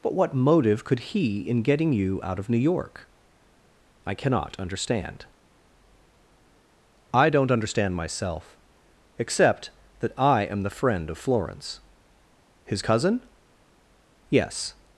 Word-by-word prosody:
"But - - -2
what 185 -5 +1
motive 130 -5 +4
could 135 - 0
he 120 - -3
in 120 0 +1
getting 145 +5 +2
you 95 -4 -1
out 95 0 -5
of 100 - -9
New 120 - +2
York? 160 +9 -1 1.0
I - - -5
cannot - - -2
understand." - - -5 1.9
"I 155 - +7
don't 140 -4 +3
understand 110 -5 0
myself, 80 -2 -6 0.6
except - - +2 0.3
that - - -5
I 135 -4 +5
am 100 0 -4
the 100 - -3
friend 100 - -1
of 80 - -8
Florence." 115 - -3 0.8
"His 100 - -4
cousin?" 190 - +1 1.0
"Yes." - - 0
120 Hz, 120 wpm, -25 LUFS, 100-145 Hz, 1.9 s, I